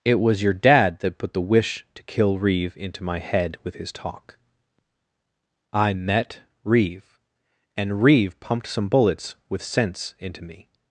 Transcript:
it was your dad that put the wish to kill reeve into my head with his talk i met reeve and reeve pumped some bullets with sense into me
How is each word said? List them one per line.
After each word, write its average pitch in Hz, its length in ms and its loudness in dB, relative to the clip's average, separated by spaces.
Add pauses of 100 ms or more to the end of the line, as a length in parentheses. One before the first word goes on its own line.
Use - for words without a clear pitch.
it 120 120 2
was 107 260 0
your 101 120 2
dad 101 460 4
that 92 200 -4
put - 140 -8
the 92 80 -2
wish 110 520 0
to - 100 -20
kill 98 360 0
reeve 92 360 0
into 95 280 -12
my 87 160 -4
head 87 440 -4
with 90 120 -8
his 87 160 -10
talk - 460 -12 (1300)
i 104 220 2
met 98 480 -2 (220)
reeve 98 560 0 (580)
and 101 240 -2
reeve 120 380 4
pumped - 280 -4
some 104 220 -4
bullets 104 460 2 (120)
with 95 140 -6
sense - 560 -4
into 92 260 -12
me 85 280 -18 (180)